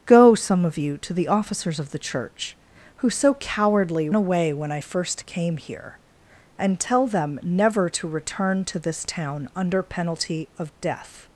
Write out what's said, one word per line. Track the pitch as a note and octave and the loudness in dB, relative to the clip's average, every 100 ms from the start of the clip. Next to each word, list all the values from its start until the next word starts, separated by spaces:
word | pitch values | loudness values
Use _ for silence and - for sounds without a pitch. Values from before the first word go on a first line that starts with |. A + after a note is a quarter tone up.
Go, | - A#3+ A#3+ | 10 10 10
some | A3 - F#3 | 8 2 0
of | F3 D#3 | 0 -2
you, | D3 C#3+ | -4 -6
to | - | -6
the | F3+ D3 | -4 0
officers | G#3 G#3 G#3 F3 D#3 | 0 -2 -6 -4 -6
of | C#3 | -6
the | D3+ | -8
church, | - C3 A2+ - - - _ - - - | -6 -6 -6 -10 -14 -14 _ -20 -20 -2
who | B3 | -2
so | - C#4 | 4 2
cowardly | C#4 - - G#3 G#3 F3+ D#3+ D3+ | 2 -6 0 2 4 2 0 0
away | G#3 F#3 F3+ D#3+ | 0 2 2 0
when | C#3+ D3+ | -2 -4
I | D3 | -6
first | - F#3 F3 - | -4 -4 -4 -8
came | - F3+ E3+ D#3+ | -8 -4 -4 -4
here, | - - - - _ _ _ - _ - | -8 -14 -14 -20 _ _ _ -20 _ -4
and | G3 F#3 | -2 -2
tell | - B3 C4 | 0 2 2
them | G3+ D3 C#3+ | 0 -2 -4
never | F3 F3+ G#3+ G#3+ F3 | -2 2 2 2 -2
to | - E3+ | -4 -6
return | D#3 - - F#3+ F#3+ | -6 -8 -4 0 0
to | F3+ F3 | -2 -4
this | E3 D#3+ - | -6 -6 -8
town | - D3 D3 C#3 - | -6 -6 -6 -8 -4
under | F3+ F#3+ | -2 -2
penalty | F3+ - E3+ E3 - D#3+ D#3 - | -2 -6 -4 -4 -6 -6 -8 -10
of | D#3 _ | -10 _
death. | E3+ B2+ - - - | -6 -6 -10 -20 -20